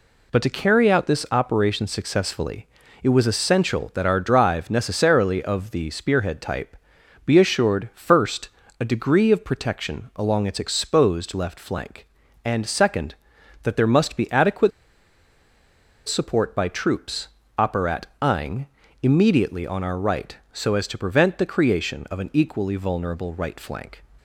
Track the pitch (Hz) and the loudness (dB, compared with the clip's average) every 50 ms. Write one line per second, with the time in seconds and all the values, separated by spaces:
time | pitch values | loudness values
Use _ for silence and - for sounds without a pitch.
0 | _ _ _ _ _ _ - 123 - 127 - - - 196 214 233 233 208 190 175 | _ _ _ _ _ _ 2 2 2 2 -4 0 2 4 4 6 6 6 4 4
1 | - - 151 - - - 123 123 127 - 117 107 104 104 101 - 110 98 - - | 2 0 -2 -2 0 0 0 0 0 2 0 2 2 2 0 -2 -6 -4 -4 -8
2 | - - - 104 95 - - - 80 - - - - _ _ _ _ - - - | -8 -2 -2 -2 -2 -2 -6 -6 -6 -6 -6 -10 -16 _ _ _ _ -20 -20 -4
3 | - 131 127 131 117 117 104 - - - 185 190 180 - - 82 - - _ 95 | 0 2 2 4 2 2 0 -2 0 2 2 2 2 0 -2 -4 -6 -6 _ -2
4 | 92 92 95 95 90 - 123 127 117 92 85 82 85 - 107 117 - - 92 - | 0 2 2 0 2 2 4 4 4 4 0 -2 -4 -2 -2 -2 -2 -2 -2 2
5 | 160 160 165 131 101 92 92 92 - 104 101 95 95 107 - 85 82 78 - - | 4 4 4 4 4 2 0 -2 -2 -2 -4 -4 -6 -6 -6 -6 -6 -6 -8 -6
6 | - 135 139 135 104 92 78 76 - - 67 65 - _ - - _ _ _ _ | -2 0 0 0 0 -2 -6 -6 -6 -6 -6 -6 -8 _ -16 -20 _ _ _ _
7 | _ _ _ _ _ - 139 175 185 - - - 120 107 98 98 110 117 _ - | _ _ _ _ _ 4 6 6 6 6 2 0 2 2 2 0 -4 -8 _ -20
8 | - - 170 160 107 - - - - - _ _ _ _ _ _ 120 113 127 113 | 2 4 4 4 4 0 -6 -12 -14 -16 _ _ _ _ _ _ -4 -2 -2 -2
9 | - 131 151 190 220 220 214 - - - 135 - - 120 110 - - - 76 - | 0 2 2 4 4 4 2 0 0 -6 -6 -4 -4 -6 -6 -6 -8 -10 -10 -10
10 | - - _ - 107 104 107 104 101 98 95 - 85 - - - - - - 160 | -12 -14 _ -4 -2 0 0 0 -2 -4 -4 -6 -8 -6 -6 -6 -4 2 4 4
11 | 139 101 85 85 87 - - 95 90 85 - - - - 95 78 60 - - - | 4 4 2 -2 -6 -8 -6 -6 -6 -6 -8 -14 -10 -8 -8 -8 -8 -10 -18 -20
12 | - _ _ _ _ _ _ _ _ 117 117 113 107 - - - 196 202 - 95 | -20 _ _ _ _ _ _ _ _ -4 -2 -2 -4 -4 0 0 0 2 2 -4
13 | 78 - - _ _ _ _ _ _ - - - - 117 110 - 113 113 120 143 | -8 -8 -12 _ _ _ _ _ _ -20 -20 -6 -6 -4 0 2 2 4 4 2
14 | - - - - 110 - 120 131 160 196 - - - 202 _ _ _ _ _ _ | 2 0 -4 -6 -4 0 2 2 2 2 2 2 0 0 _ _ _ _ _ _
15 | _ _ _ _ _ _ _ _ _ _ _ _ _ _ _ _ _ _ _ _ | _ _ _ _ _ _ _ _ _ _ _ _ _ _ _ _ _ _ _ _
16 | _ - - - 160 - - 113 104 - - - 92 87 - - - - 120 - | _ -6 -6 -6 -4 0 0 0 0 0 -2 -4 -4 -4 -4 -4 -2 -2 -2 -2
17 | - - - - - - _ _ _ _ _ - 110 107 - 101 90 85 82 - | -4 -12 -12 -12 -12 -14 _ _ _ _ _ 0 0 0 0 -2 -2 -2 -2 -4
18 | - _ _ _ 139 143 107 78 73 71 85 127 139 _ _ _ _ _ _ _ | -8 _ _ _ 0 0 0 0 -4 -6 -8 -8 -10 _ _ _ _ _ _ _
19 | - 127 139 165 202 226 185 127 95 - - 87 87 - 92 95 92 90 92 90 | 2 2 4 6 4 4 4 4 2 0 -4 -8 -8 -6 -6 -6 -4 -4 -4 -2
20 | 95 104 92 69 - - - - _ _ _ - - 113 101 101 95 - - - | -2 -2 -2 -2 -6 -12 -20 -20 _ _ _ -6 -2 0 0 0 -2 -4 -8 -6
21 | - 92 87 143 165 196 185 - 190 - - - 160 123 98 80 - - - 76 | -6 0 2 2 2 2 2 -4 -6 -2 0 2 2 2 2 0 -2 -6 -8 -10
22 | 71 - 95 95 98 - - 151 156 151 - 110 101 95 98 95 95 95 90 85 | -10 -10 -8 -8 -8 -2 0 0 0 0 -2 -4 -4 -4 -4 -4 -2 -2 -2 -2
23 | 87 85 85 82 92 87 82 85 87 - - - - - 71 57 - - - - | -4 -4 -6 -6 -8 -8 -6 -6 -8 -8 -8 -12 -12 -12 -12 -12 -12 -14 -20 -20
24 | - _ _ - | -20 _ _ -20